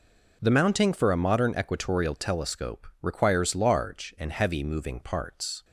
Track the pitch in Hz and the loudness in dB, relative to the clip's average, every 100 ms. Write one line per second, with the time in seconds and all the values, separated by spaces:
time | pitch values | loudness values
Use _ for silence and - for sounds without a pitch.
0 | _ _ _ _ 110 127 185 196 208 - | _ _ _ _ 2 4 4 2 0 2
1 | 110 87 90 107 123 92 - 85 - 90 | 2 2 2 2 2 -2 -4 -4 0 0
2 | 80 76 - 87 76 - 64 55 - _ | 0 -2 -4 -4 -4 -6 -8 -8 -16 _
3 | 87 - 110 90 90 92 113 85 58 - | -6 2 2 4 2 2 2 2 0 -10
4 | - - 78 - 104 80 73 78 76 62 | -16 -8 -8 -2 0 0 -2 -4 -4 -10
5 | - - - _ - - _ | -6 -6 -6 _ -10 -10 _